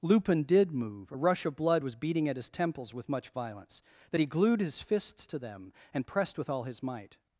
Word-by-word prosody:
Lupin 185 Hz, -3 st, +5 dB
did 185 Hz, +4 st, +6 dB
move. 105 Hz, -8 st, -6 dB
A -, -, -8 dB
rush 175 Hz, +7 st, +3 dB
of 160 Hz, -4 st, -1 dB
blood 165 Hz, +1 st, +3 dB
was 130 Hz, -4 st, -6 dB
beating 155 Hz, +4 st, 0 dB
at 135 Hz, -, -1 dB
his 125 Hz, -2 st, -7 dB
temples 140 Hz, -, -3 dB
with 125 Hz, -1 st, -10 dB
much 135 Hz, -3 st, -3 dB
violence 115 Hz, -6 st, -9 dB, 0.3 s
that 170 Hz, -, +2 dB
he 155 Hz, -, +5 dB
glued 210 Hz, +10 st, +4 dB
his 165 Hz, -9 st, -2 dB
fists 210 Hz, -2 st, -1 dB
to 155 Hz, -, -6 dB
them 100 Hz, -7 st, -13 dB, 0.2 s
and 135 Hz, -4 st, -2 dB
pressed 200 Hz, +2 st, -1 dB
with -, -, -5 dB
all 130 Hz, -3 st, -2 dB
his 125 Hz, -5 st, -10 dB
might. 125 Hz, -6 st, -8 dB
145 Hz, 225 wpm, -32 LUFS, 125-170 Hz, 0.3 s, did